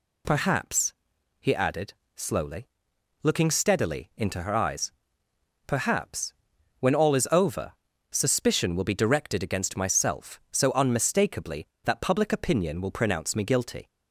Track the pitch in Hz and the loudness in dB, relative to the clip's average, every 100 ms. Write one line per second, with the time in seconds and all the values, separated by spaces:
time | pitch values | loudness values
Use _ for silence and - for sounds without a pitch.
0 | _ _ - 147 190 131 - - - _ | _ _ -2 0 2 0 0 -2 -2 _
1 | _ _ _ _ - 120 90 85 101 _ | _ _ _ _ -2 0 0 -2 -10 _
2 | _ - - 101 73 80 - _ _ _ | _ -12 -2 -2 -2 -8 -14 _ _ _
3 | _ _ 151 156 160 - - 175 101 69 | _ _ 0 2 2 2 2 2 0 -4
4 | - - 104 92 87 110 87 71 - _ | -10 -4 -4 -2 -2 0 0 -2 -10 _
5 | _ _ _ _ _ _ - 135 226 147 | _ _ _ _ _ _ -4 -2 0 -2
6 | - - - _ _ _ _ _ 131 147 | -4 -10 -10 _ _ _ _ _ 2 4
7 | 156 135 123 170 190 - 53 _ _ _ | 4 4 4 2 2 -2 -10 _ _ _
8 | _ - - - - - 101 87 95 98 | _ -2 0 2 2 2 0 0 -2 0
9 | 110 147 - 101 92 95 95 - 95 - | 2 2 0 -4 -2 -2 -2 -2 0 0
10 | 120 73 - - _ - 135 127 135 117 | 0 -4 -12 -20 _ 0 2 4 2 2
11 | - 196 202 - 82 76 - _ - - | 2 2 0 -2 -8 -10 -10 _ -4 -2
12 | - 180 214 - - 131 82 82 95 - | 0 0 0 -2 0 0 0 -2 -6 -2
13 | 110 87 78 110 98 127 120 - - _ | 0 0 -2 -4 0 0 0 -12 -16 _
14 | _ | _